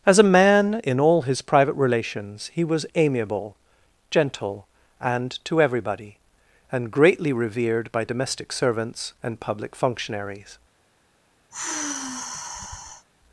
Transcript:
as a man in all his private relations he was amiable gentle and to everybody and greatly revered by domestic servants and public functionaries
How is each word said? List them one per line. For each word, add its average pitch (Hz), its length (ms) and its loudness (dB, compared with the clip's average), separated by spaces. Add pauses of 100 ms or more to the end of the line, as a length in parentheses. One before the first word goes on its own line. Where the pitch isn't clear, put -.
as 190 140 6
a 220 60 8
man 202 600 6
in 127 160 0
all 160 220 4
his 131 220 -4
private 143 320 4
relations 113 800 -4
he 170 80 -2
was 160 320 -2
amiable 110 600 -2 (540)
gentle 117 560 -2 (340)
and 123 460 -4
to 165 160 2
everybody 107 560 -2 (540)
and 120 180 -4
greatly 147 440 4
revered 113 580 -2
by 113 140 -2
domestic - 480 -6
servants 113 680 -4
and 117 200 -8
public 107 340 -8
functionaries 104 840 -6 (2750)